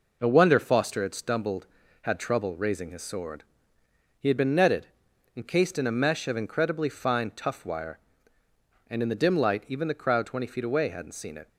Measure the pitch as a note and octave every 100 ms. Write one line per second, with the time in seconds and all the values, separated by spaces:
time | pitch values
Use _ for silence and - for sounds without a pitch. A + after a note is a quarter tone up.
0 | _ _ A#2+ C3+ F3+ C3 - A#2+ - A#2
1 | G2 - - A#2 G#2 F#2 - _ _ _
2 | - G2+ - A#2+ G2+ E2+ G#2 F#2 E2+ E2+
3 | - G2+ E2 D2+ - _ _ _ _ _
4 | _ _ C#3 C3 C3+ D3+ F#3 F#2 - _
5 | _ _ _ - A2+ E3+ F3+ - B2+ A2+
6 | C#3+ D#3+ - A2+ G#2+ - D#3+ D#3+ D3 -
7 | C3 A#2+ A2+ - C#3+ - F2+ D#2+ D#2+ D#2
8 | _ _ _ _ _ _ _ _ _ A#2
9 | A#2 A2 E3 F3+ A2+ G2+ - C3+ D#3+ D3
10 | - A#2+ A2 B2+ A#2+ - A#2 C#3+ C3+ F2+
11 | D#2+ - G2 D2+ D#2